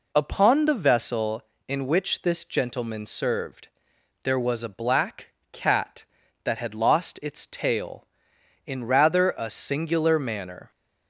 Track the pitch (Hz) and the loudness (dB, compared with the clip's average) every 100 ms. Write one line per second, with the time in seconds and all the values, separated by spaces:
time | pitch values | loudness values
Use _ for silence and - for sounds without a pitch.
0 | _ 147 147 - 202 285 302 254 143 120 | _ -2 0 4 4 6 2 2 4 4
1 | - 117 107 110 _ _ - 139 131 170 | 2 -2 -2 -4 _ _ -6 -4 0 0
2 | - - 175 170 - 151 123 127 117 110 | 0 -2 -2 -2 -2 -2 -2 -4 -6 -6
3 | 107 - 131 110 82 - - _ _ _ | -6 -4 -2 -2 -4 -12 -20 _ _ _
4 | _ _ 135 131 123 120 113 - 117 135 | _ _ -2 0 0 -2 -6 -4 2 2
5 | 196 - - _ _ - 160 120 - - | 0 -8 -20 _ _ -4 0 0 -2 -14
6 | - _ _ _ - 113 117 107 113 156 | -20 _ _ _ -6 -4 -6 0 4 4
7 | 175 - 147 - - - 139 113 90 90 | 2 -6 -8 -8 -8 -4 -2 -2 -4 -12
8 | _ _ _ _ _ _ - 131 117 131 | _ _ _ _ _ _ -8 -6 2 4
9 | 156 175 180 - 113 - - 143 160 160 | 4 4 0 0 -4 -4 -2 -4 -2 0
10 | 160 160 131 107 90 90 - _ _ _ | 2 2 0 -4 -8 -12 -18 _ _ _